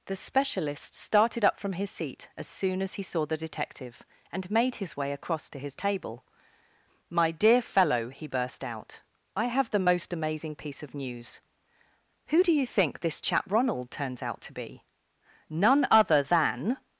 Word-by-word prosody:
The 195 - -4
specialist 190 - -1
started 220 +1 +3
up - - +3
from 200 -2 -4
his 200 +2 -2
seat - - -4
as - - -7
soon 190 -1 -1
as 195 0 -2
he 200 - -5
saw 165 -4 0
the 160 +1 -3
detective, 130 -5 -7 0.3
and 185 0 -5
made 235 +4 +2
his 195 -9 -6
way 140 0 -2
across 155 +3 -3
to 140 - -9
his 140 0 -6
table. 190 - -3 0.9
"My 170 -1 +3
dear 220 +9 +5
fellow," 150 - +2
he 135 +4 -11
burst 130 -2 -3
out, 115 -4 -8 0.3
"I 215 +4 +1
have 245 0 0
the 195 -3 +1
most 180 0 +3
amazing 155 -1 -3
piece 145 0 -7
of 145 - -11
news. 125 -4 -4 0.9
Who 330 +4 +5
do 345 -3 +4
you 285 -3 +3
think 195 - 0
this 165 -2 -1
chap 190 - 0
Ronald 210 - +1
turns 130 -4 -4
out - - -5
to - - -7
be? - - -10 0.6
None 230 - +4
other 165 -10 +7
than 175 - +1
175 Hz, 175 wpm, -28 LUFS, 145-210 Hz, 0.9 s, other